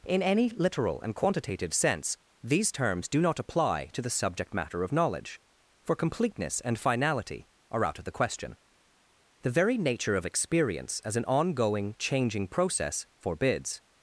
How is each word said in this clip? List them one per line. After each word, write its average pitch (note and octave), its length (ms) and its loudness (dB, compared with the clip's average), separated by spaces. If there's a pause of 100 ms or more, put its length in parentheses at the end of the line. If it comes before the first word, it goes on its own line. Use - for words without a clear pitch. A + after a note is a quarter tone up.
In F#3+ 180 0
any G#3 260 4
literal D#3 520 0
and A2 120 -4
quantitative G2 600 0
sense, G#2 440 0 (260)
these D#3+ 280 2
terms F#2+ 360 0
do D3 140 2
not E3+ 180 2
apply G2 540 0
to - 80 -4
the A#2+ 80 -4
subject F#2 440 -2
matter F2 300 -2
of F#2 80 -2
knowledge, C3+ 480 -2 (440)
for - 120 0
completeness E3+ 680 -2
and A#2 180 -2
finality B2 680 0 (220)
are A2+ 140 0
out D#2+ 160 -2
of E2+ 60 -16
the F2+ 60 -6
question. - 440 -4 (880)
The C3+ 80 0
very F#3+ 280 4
nature B2 380 2
of F2+ 100 0
experience F#2+ 800 0
as G#2+ 120 -4
an A#2 80 0
ongoing, A#2 720 2
changing A2+ 500 0
process - 600 -2 (100)
forbids. F2+ 640 -2 (220)